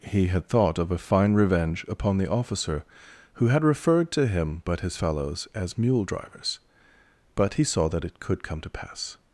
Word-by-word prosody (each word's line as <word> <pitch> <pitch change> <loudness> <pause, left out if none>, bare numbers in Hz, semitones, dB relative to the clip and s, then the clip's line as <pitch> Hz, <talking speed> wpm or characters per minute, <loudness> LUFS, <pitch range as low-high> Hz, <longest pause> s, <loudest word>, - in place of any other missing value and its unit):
He 95 -2 +1
had 90 -3 -1
thought - - +3
of 85 +1 -1
a 90 - 0
fine 100 +3 +3
revenge 95 -4 +2
upon 100 -2 -1
the 95 -1 0
officer 100 -11 -2 0.5
who 120 - +2
had 150 +5 +4
referred 165 +3 +4
to 145 -4 +3
him 85 -4 -2
but 85 -1 -2
his 90 -2 -5
fellows 75 -3 -3
as 90 +5 -6
mule 115 -2 +2
drivers. - - -5 0.8
But 100 0 +1
he 155 - +4
saw 80 - +2
that 85 -1 -3
it - - -9
could - - -4
come 80 0 -7
to - - -11
pass. - - -9
95 Hz, 195 wpm, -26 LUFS, 85-120 Hz, 0.8 s, had